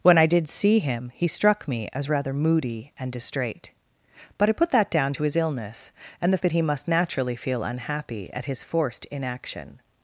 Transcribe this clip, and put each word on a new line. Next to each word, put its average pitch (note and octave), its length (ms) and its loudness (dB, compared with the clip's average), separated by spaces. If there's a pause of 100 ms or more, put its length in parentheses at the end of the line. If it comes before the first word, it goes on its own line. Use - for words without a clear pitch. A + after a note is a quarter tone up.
When F3 160 8
I D#3+ 80 6
did D#3+ 240 2
see G#3+ 300 4
him B2 340 -4
he - 140 0
struck - 400 2
me A#2 260 -2
as C#3+ 160 -4
rather C#3 240 0
moody C#3 680 0
and C3 120 -6
distrait, B2 580 -4 (680)
but G#3 120 4
I A3 40 2
put - 180 2
that A3 180 2
down C#3 240 0
to D3 100 -4
his D3 120 0
illness, C3+ 560 -4 (300)
and F3+ 100 2
the F#3 100 2
that F3 100 2
he E3 100 2
must D3 260 0
naturally D#3 480 0
feel A#2+ 280 -2
unhappy A#2+ 680 -6
at - 120 -6
his C3+ 180 -4
forced D#3 420 -2
inaction. B2 760 -8 (240)